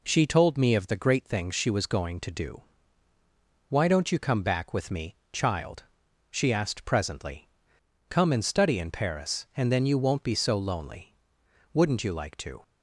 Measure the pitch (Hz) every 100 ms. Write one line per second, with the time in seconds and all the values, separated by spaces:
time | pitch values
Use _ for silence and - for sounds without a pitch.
0 | - 165 156 165 170 135 127 110 95 101
1 | 131 131 _ 101 90 - 123 101 - 104
2 | 87 87 - 82 76 - _ _ _ _
3 | _ _ _ _ _ _ _ 139 175 185
4 | 175 165 - 113 95 87 - 98 - 90
5 | 80 _ _ - 131 92 76 - _ _
6 | _ _ _ - 139 107 107 - - 120
7 | 95 73 - 71 _ _ _ _ _ _
8 | _ - 180 123 - - 196 104 85 -
9 | 98 76 73 - - - 123 127 135 139
10 | 131 139 - 107 - 104 98 87 69 55
11 | - _ _ _ _ _ _ 143 165 123
12 | 101 80 76 - - 65 _ _